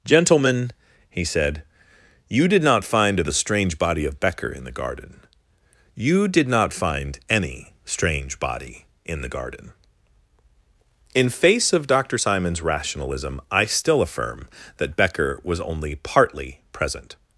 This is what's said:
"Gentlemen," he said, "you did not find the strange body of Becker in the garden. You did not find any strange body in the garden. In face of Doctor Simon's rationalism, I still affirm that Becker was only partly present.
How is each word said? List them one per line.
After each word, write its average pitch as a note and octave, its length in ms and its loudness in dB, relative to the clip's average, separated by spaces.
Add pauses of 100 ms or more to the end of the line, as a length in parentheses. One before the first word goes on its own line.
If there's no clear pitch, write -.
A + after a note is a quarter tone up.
"Gentlemen," C3+ 640 4 (380)
he F2 140 -4
said, D#2 400 -2 (640)
"you C3+ 200 2
did F#3 160 4
not A#2+ 200 4
find G2+ 360 2
the D#2+ 140 -2
strange G2 440 0
body E2 280 0
of C#2+ 140 -6
Becker F2 300 -2
in C2 140 -12
the B1+ 80 -14
garden. - 500 -10 (760)
You F3+ 320 2
did E3+ 200 2
not A2+ 260 2
find C#2 460 -4 (100)
any F#2 440 -2 (120)
strange C#2 540 -4
body A#1+ 460 -8 (200)
in D#2 160 -8
the B1 80 -8
garden. - 440 -10 (1400)
In B2+ 160 4
face G#3+ 440 4
of D3+ 140 0
Doctor C3 300 2
Simon's F2+ 460 0
rationalism, C#2 800 -4 (100)
I G2+ 140 2
still - 380 2
affirm - 460 -6 (280)
that C#2 200 -4
Becker D#2 460 0
was F2 180 -2
only D#2 360 -6
partly C#2+ 640 0 (120)
present. - 440 -8 (220)